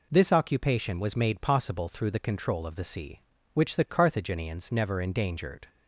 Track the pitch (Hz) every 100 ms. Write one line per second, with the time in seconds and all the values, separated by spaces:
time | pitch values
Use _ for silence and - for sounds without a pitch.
0 | _ 165 196 165 - 135 143 120 - 87
1 | 104 117 113 110 - 139 - 90 85 -
2 | 110 104 - 101 - 87 80 80 - -
3 | 71 - _ _ _ - 160 - - -
4 | 170 110 90 85 80 85 - 117 101 95
5 | 90 95 98 82 69 - - _